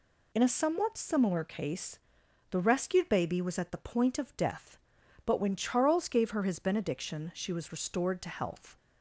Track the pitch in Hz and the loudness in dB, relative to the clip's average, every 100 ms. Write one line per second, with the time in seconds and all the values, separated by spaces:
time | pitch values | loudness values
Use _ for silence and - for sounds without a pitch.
0 | _ _ _ 226 247 - 311 330 453 - | _ _ _ 2 2 2 0 0 -2 -2
1 | - 311 226 175 160 - 147 165 - - | -2 2 4 2 -2 -6 -4 -4 -8 -14
2 | _ _ _ _ _ 185 190 262 - 370 | _ _ _ _ _ 0 4 2 4 2
3 | 349 202 170 180 180 175 175 - - 233 | 4 2 2 0 -2 -4 -6 -8 -4 0
4 | 254 262 269 - 143 - - - _ _ | 0 0 -8 -2 -2 -2 -18 -20 _ _
5 | _ - - 226 202 190 - 247 277 339 | _ -8 -2 0 0 -2 0 2 4 2
6 | - 240 226 214 190 165 190 208 180 131 | 2 0 0 0 -2 -2 0 0 -2 -6
7 | - 156 160 - - 170 160 156 - 180 | -6 -6 -8 -8 -6 -6 -6 -10 -6 -2
8 | 180 185 170 - 95 - - - _ _ | -2 -2 -8 -6 -8 -8 -18 -20 _ _